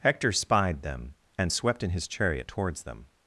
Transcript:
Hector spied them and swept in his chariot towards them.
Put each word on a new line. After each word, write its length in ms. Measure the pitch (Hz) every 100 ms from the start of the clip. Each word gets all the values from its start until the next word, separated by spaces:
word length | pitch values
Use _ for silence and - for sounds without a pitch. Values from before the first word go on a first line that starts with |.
Hector 300 | 135 143 123
spied 500 | 95 - 107 95 73
them 320 | 73 65 60 - _ -
and 160 | 87
swept 320 | - 120 120
in 60 | 98
his 180 | 85 -
chariot 420 | - 98 69 64
towards 360 | - 95 76
them. 240 | - 55 57 _